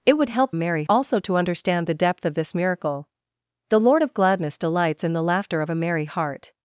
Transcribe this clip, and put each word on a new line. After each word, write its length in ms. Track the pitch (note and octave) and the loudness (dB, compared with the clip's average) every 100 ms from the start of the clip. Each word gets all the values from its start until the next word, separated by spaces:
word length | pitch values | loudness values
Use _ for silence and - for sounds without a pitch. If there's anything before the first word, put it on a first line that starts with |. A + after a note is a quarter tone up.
It 120 | - D4+ | 4 4
would 120 | B3+ | 2
help 260 | A3 C4 | 0 0
merry 300 | E3 E3+ E3 D3+ | 0 -2 -2 2
also 320 | G#3+ - A3 | 0 2 -2
to 160 | - F3+ | 0 0
understand 500 | F3 F3 - F3 E3+ | 0 -2 -2 -2 -2
the 80 | |
depth 300 | D#3 F3+ F3+ | 0 0 0
of 100 | E3 | -4
this 180 | D3+ D#3 | -4 -4
miracle. 560 | E3+ F#3 F3+ D#3 C#3+ D3+ _ _ _ _ _ _ | -2 -2 -2 -4 -6 -10 _ _ _ _ _ _
The 120 | A3 | 4
Lord 220 | A#3 D#4 | 6 4
of 120 | D4 | 2
gladness 440 | - F#3+ F#3+ D3+ - | 2 2 2 -2 -2
delights 460 | E3+ F3 E3+ D3+ | -2 0 0 0
in 100 | E3+ | -2
the 100 | E3 | 0
laughter 380 | E3 F3+ G3+ D#3+ | 0 -2 -2 -4
of 80 | D#3 | -2
a 60 | |
merry 300 | E3 E3 E3 | -2 -2 -2
heart. 460 | D3+ - D3+ - - _ | -4 -4 -6 -6 -16 _